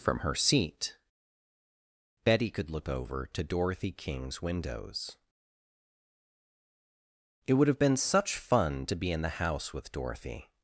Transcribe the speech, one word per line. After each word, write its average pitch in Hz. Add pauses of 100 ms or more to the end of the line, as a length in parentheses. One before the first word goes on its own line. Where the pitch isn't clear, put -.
From 62
her 73
seat - (1300)
Betty 113
could 78
look 78
over 65
to 85
Dorothy 90
King's 65
windows. 85 (2250)
It 131
would 139
have 143
been 139
such -
fun 73
to 92
be 87
in 80
the 80 (160)
house 78
with -
Dorothy. 64 (120)